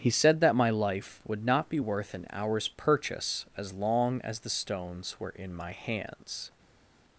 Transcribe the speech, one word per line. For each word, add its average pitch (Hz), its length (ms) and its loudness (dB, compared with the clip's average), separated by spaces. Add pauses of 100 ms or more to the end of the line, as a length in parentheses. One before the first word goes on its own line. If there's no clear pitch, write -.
He 123 80 4
said 156 300 6
that 156 160 6
my 120 160 6
life 101 560 0
would 107 180 -4
not 131 240 2
be 165 100 0
worth 107 380 -2
an 92 180 -10
hour's 107 360 -2
purchase - 760 0 (120)
as 98 160 -6
long 117 500 2
as 110 160 -4
the - 100 -10
stones 92 720 -6
were 92 160 -6
in 92 180 -8
my 85 200 -8
hands." - 800 -8 (680)